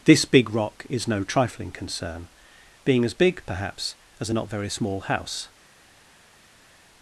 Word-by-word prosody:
This 155 -2 +10
big 130 -6 +7
rock 105 -1 -3
is 120 -2 -3
no 105 -4 0
trifling - - 0
concern, 85 -1 -8 0.6
being 125 -3 +5
as 115 - -2
big, 180 -1 +3
perhaps, 100 -1 -5 0.2
as 115 -1 -4
a - - 0
not 110 -1 -1
very 100 -3 -5
small 95 -1 -3
house. - - -4
110 Hz, 145 wpm, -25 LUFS, 100-125 Hz, 0.6 s, This